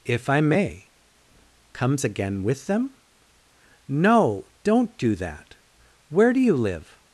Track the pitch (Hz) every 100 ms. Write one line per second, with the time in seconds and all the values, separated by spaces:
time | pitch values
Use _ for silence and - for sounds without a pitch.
0 | - 120 - 139 151 147 143 85 _ _
1 | _ _ _ _ _ _ _ - 127 139
2 | 123 101 98 98 98 135 - 208 269 _
3 | _ _ _ _ _ _ _ _ - 139
4 | 190 233 147 101 - _ 202 226 240 -
5 | 120 95 90 73 - - _ _ _ _
6 | _ 156 233 254 247 143 107 85 - -
7 | _